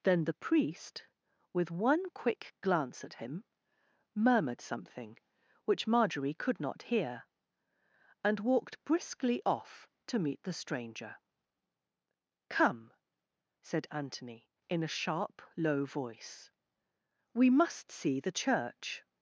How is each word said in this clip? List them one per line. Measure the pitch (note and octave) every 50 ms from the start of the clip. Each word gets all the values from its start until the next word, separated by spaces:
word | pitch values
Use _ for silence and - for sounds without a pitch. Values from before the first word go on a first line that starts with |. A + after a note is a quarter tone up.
| -
Then | G3 F3+ F3 D#3
the | E3 D#3
priest, | _ - - E4 D#4+ G#3+ C#3 F3 - - - _ - - _ _ _ _ _ _ _ _ _ -
with | F3 F3 E3
one | E3+ F3 G#3 B3+ D4 E4+ F#4+ F#4
quick | _ - - B3 - _ - - _ _
glance | - F#3+ F3+ E3 C#3 B2 - - -
at | - -
him, | - - A#2+ C#3+ F#3+ - _ _ _ _ _ _ _ _ _ _ _ _ _ _
murmured | G#3 A3 B3 B3 A3+ E3 B2+ A#2+ -
something | - - B2 C#3 F3+ - - B2+ A#2+ G#2+ A2 _ _ _ _ _ _ _ _ _ _
which | - F#3+ F3 -
Marjorie | A3 A3+ A#3+ A3+ E3+ - D3 C3+ C#3 D3+
could | _ - B3+ - -
not | D3 C3+ - - -
hear, | - A#3+ A3 D#3+ B2 B2 A#2+ - _ _ _ _ _ _ _ _ _ _ _ _ _ _ _ _ _ _ _ -
and | G#3 G#3+ G3+
walked | G3+ A#3+ C4 B3 - - - _ _
briskly | - D#4 F4 - - - _ - B3 A#3+ B3 -
off | G3+ D3+ A#2 - - - - - _ _ _ _
to | - - A3
meet | E3+ D3 C3+ _ _
the | F#3+ E3+
stranger." | - - - D#3 B2+ A#2 A2+ A2+ - A2+ G#2+ - - _ _ _ _ _ _ _ _ _ _ _ _ _ _ _ _ _ _ _ _ _ _ _ _ _ _
Come," | - - E4 A3+ B2+ A2+ A2+ - _ _ _ _ _ _ _ _ _ _ _ _ _ _
said | _ - - D#3+ - -
Anthony | - D3 C#3+ C3 - - C3 A#2+ A#2 A2+ _ _ _ _ _ -
in | F3+ E3 D#3+
a |
sharp, | D#3 - - - G3 D#3 E3 G#3 - _ - - - _
low | - D#3+ D#3 D3 C#3 C#3
voice," | C3+ - D3+ C3 A#2 A2 - - - - - - - _ _ _ _ _ _ _ _ _ _ _ _ _ _ _ _ _
we | A#3 B3+ B3+
must | B3 C#4 E4+ E4 - - - -
see | - - - D#3+ C3 C3+
the | - F#3
church." | F3 - - C4+ B3 D#3 A#2+ A#2+ - _ - - - - _ _ _ _